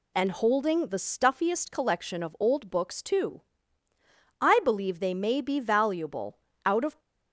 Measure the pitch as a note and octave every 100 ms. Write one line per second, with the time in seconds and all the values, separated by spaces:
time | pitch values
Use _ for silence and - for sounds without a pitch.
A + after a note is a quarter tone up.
0 | _ - F#3+ - A3+ C4+ C#4+ E4 C4 F#3+
1 | - - B3+ - E4+ F4 - - A#3+ F3
2 | - F3 E3 - - G3+ G3+ F3+ F#3 -
3 | - G4 A#3+ - _ _ _ _ _ _
4 | _ _ _ _ C#4+ A4+ D#4 G#3 G3 E3
5 | F#3 F#3 G#3 C4+ C4 C#4+ A3+ G#3 G#3+ F3+
6 | D#3 C#3 G#2 _ _ _ G3 G#3+ D4 -
7 | _ _ _